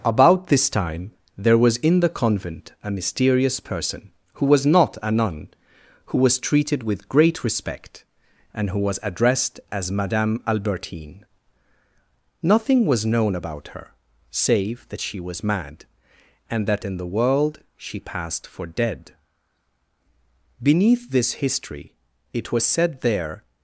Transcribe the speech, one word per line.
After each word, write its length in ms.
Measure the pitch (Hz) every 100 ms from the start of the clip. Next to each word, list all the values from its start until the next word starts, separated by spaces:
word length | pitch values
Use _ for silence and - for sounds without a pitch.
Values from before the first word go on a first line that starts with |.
About 440 | 123 113 143 185 -
this 200 | 139 -
time 420 | 110 87 82 95 _ _ -
there 200 | 107 117
was 200 | 120 113
in 220 | 156 180
the 100 | 170
convent 640 | - 113 101 87 82 - _
a 60 | 104
mysterious 680 | 98 - - 131 127 131 -
person 520 | - 92 - 82 - _ _
who 120 | - 139
was 180 | 143
not 320 | 135 175 131 -
a 80 | 110
nun, 380 | 110 110 78 82 _ _ _ _ _ -
who 100 | 123
was 220 | 127 -
treated 420 | - 147 147 139
with 260 | 110 98 -
great 360 | 139 165 160
respect, 600 | 117 - - 71 - - _ _ _ _ _
and 200 | - 101
who 80 | 101
was 200 | 101 98
addressed 560 | 107 90 120 131 - - _
as 200 | 101 90
Madame 500 | 101 98 110 110 113 -
Albertine. 760 | 107 104 92 - 85 76 92 _ _ _ _ _ _ _ _ _ _ _ _
Nothing 460 | 156 220 - 262 190
was 180 | 117
known 300 | 110 117 107
about 340 | 92 82 76 -
her, 220 | - - _ _ _ _
save 560 | - - 113 98 120 _
that 120 | 98
she 200 | - 98
was 240 | 90 87
mad, 400 | 104 101 73 78 - _ _ _ _ _ _
and 160 | 113 101
that 200 | 104 101
in 100 | 92
the 100 | 90
world 540 | 101 123 139 151 151 _ _
she 240 | - 101
passed 480 | - 92 82 - -
for 180 | - 85
dead. 460 | 82 117 80 - _ _ _ _ _ _ _ _ _ _ _ _ _ _ _
Beneath 480 | 120 165 214 240 -
this 240 | 131 117
history 580 | - 135 - - 73 - _ _ _ _
it 200 | 120 -
was 120 | 120 -
said 360 | - 170 139
there 420 | 123 101 78 - _ _